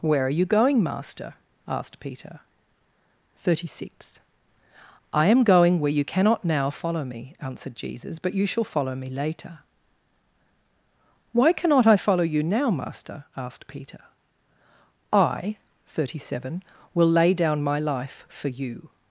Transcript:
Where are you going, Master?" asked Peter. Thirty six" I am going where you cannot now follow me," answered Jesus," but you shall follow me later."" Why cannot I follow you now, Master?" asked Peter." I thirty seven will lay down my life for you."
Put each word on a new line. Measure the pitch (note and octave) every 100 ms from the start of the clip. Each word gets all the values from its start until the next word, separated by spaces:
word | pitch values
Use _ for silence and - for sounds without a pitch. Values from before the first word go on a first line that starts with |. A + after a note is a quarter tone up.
Where | D#3+ D3
are | C3 D#3
you | F3
going, | G#3+ B3+ C4+
Master?" | D#3+ C3 C#3 - - - _ _ -
asked | C3 B2 -
Peter. | C#3 C3 - D#3+ _ _ _ _ _ _ _ _ _
Thirty | _ - E3 E3+ - -
six" | _ - - _ _ _ _ _ - - _ _
I | D3+ E3
am | B3
going | G#3+ F#3 F3 F3
where | D3
you | D3
cannot | C#3 F#3 G#3 A3+
now | E3+ D3+ C#3
follow | - E3+ E3
me," | C3 A#2+ B2+ -
answered | C3+ B2 C3+
Jesus," | A#2 B2+ A#2+ C3+ D#3+
but | F3+
you | F#3+ G3
shall | -
follow | A3+ D3+ C3
me | C3 C3
later."" | C3 D3+ D#3+ - E3 _ _ _ _ _ _ _ _ _ _ _ _ _ _ _ _ _
Why | A3+ C#4
cannot | F4+ E4 C#4
I | A3 G#3
follow | - F3+
you | E3+ D3+
now, | D#3 G#3+ C#4
Master?" | D#3 - - - - - -
asked | B2 - -
Peter." | - C3+ - - _ _ _ _ _ _ _ _ _ _
I | G3+ D#3 - G3 G#3+ _ _
thirty | _ - C#3 D3+ -
seven | B2+ C3 E3+ _ - -
will | E3+ E3
lay | E3 E3+
down | F3 D#3+ D3+
my | D3 D3
life | D3+ C3 C3+ - -
for | - C#3+
you." | B2 B2+ A#2 - _ _